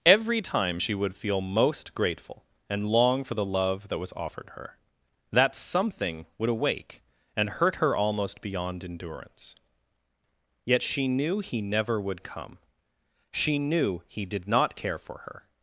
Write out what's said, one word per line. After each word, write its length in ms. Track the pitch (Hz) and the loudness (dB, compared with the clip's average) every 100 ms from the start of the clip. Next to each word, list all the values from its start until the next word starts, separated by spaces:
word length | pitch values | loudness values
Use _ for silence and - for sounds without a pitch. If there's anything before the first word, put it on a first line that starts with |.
Every 360 | 170 214 220 233 | 10 8 6 -2
time 380 | - 127 92 87 | 0 0 2 0
she 180 | - | -2
would 200 | 101 98 | 0 -2
feel 260 | 95 104 98 | -2 -2 -2
most 520 | 95 101 135 156 - | 0 4 2 2 -10
grateful 520 | - 95 82 - - _ _ _ | -2 -2 -2 -10 -18 _ _ _
and 180 | 101 104 | -4 2
long 380 | 113 123 131 | 6 6 2
for 100 | 131 | -2
the 100 | 107 | -4
love 440 | 98 95 95 95 101 | 0 2 0 0 -4
that 100 | 85 | -6
was 140 | 90 | -6
offered 380 | 87 82 - - | -6 -8 -8 -14
her, 260 | - - - _ _ _ _ _ | -14 -14 -18 _ _ _ _ _
that 240 | 120 135 | 2 2
'something' 680 | - - 180 214 - 92 80 82 - | 0 0 0 0 -2 -4 -4 -12 -4
would 120 | 113 | -2
awake 540 | 113 139 - - - _ _ _ | 0 -2 -2 -10 -20 _ _ _
and 140 | - 107 | -2 -2
hurt 280 | - 180 - | 2 0 2
her 180 | 151 | 2
almost 460 | 104 104 107 98 - | 2 2 0 -2 -4
beyond 440 | 101 95 90 90 | -6 -4 -4 -4
endurance. 680 | 90 87 85 71 - - - - _ _ _ _ _ _ _ _ _ _ | -8 -8 -8 -10 -14 -16 -16 -18 _ _ _ _ _ _ _ _ _ _
Yet 180 | - 123 | 0 2
she 280 | - - 131 | 2 0 0
knew 300 | 131 151 208 | 2 0 -2
he 220 | 190 117 | -4 -4
never 380 | 101 107 107 110 | 0 0 0 -2
would 240 | 98 92 | -2 -6
come. 360 | - - - - _ _ _ _ _ _ _ | -8 -10 -12 -16 _ _ _ _ _ _ _
She 260 | - - 147 | -2 0 0
knew 420 | 143 165 120 85 _ | 0 2 2 -2 _
he 180 | - | -8
did 220 | 92 101 92 | -4 -4 2
not 300 | 117 147 - | 2 2 -2
care 200 | 101 80 | -6 -6
for 220 | - - | -8 -14
her. 240 | - - _ _ | -12 -16 _ _